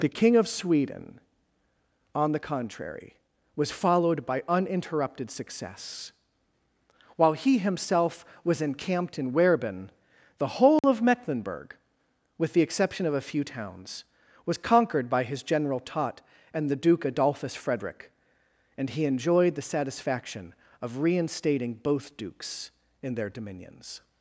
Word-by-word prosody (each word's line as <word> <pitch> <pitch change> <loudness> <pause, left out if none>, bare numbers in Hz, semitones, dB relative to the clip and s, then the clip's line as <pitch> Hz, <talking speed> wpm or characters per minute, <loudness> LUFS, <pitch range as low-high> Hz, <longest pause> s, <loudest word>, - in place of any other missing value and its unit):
The 150 - +3
King 230 +8 +5
of 225 -3 +6
Sweden, 175 - -1 1.0
on 150 +1 +2
the 155 - 0
contrary, 130 -8 -8 0.4
was 150 -1 -1
followed 175 -4 +2
by 130 0 -2
uninterrupted 170 - -1
success. - - -10 1.0
While 160 -1 +6
he 265 +11 +3
himself 170 -4 0 0.2
was 170 -2 0
encamped 170 +5 -3
in 130 -3 -3
Werben, 150 - +3 0.5
the - - -3
whole 285 +1 +8
of 245 -4 +4
Mecklenburg, 235 - 0 0.6
with 165 -1 -1
the 170 - +6
exception 190 +2 0
of 150 - 0
a 135 0 -3
few 145 0 -2
towns, 105 -10 -10 0.4
was 170 -1 -2
conquered 230 - +4
by 125 0 +2
his 130 +1 -7
General 140 -1 0
Tott 130 - -5 0.3
and 155 -3 -2
the 140 -1 -2
Duke 170 0 +5
Adolphus 140 +1 0
Frederick; - - -5 0.7
and 135 -2 -4
he 155 +6 -1
enjoyed 170 +6 +3
the 145 - -7
satisfaction 130 - -5 0.3
of 125 +1 -8
reinstating 155 -6 0
both 140 +4 -3
dukes - - -9 0.3
in 130 -3 -6
their 105 -3 -4
dominions. 95 -5 -14
150 Hz, 130 wpm, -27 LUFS, 130-175 Hz, 1.0 s, whole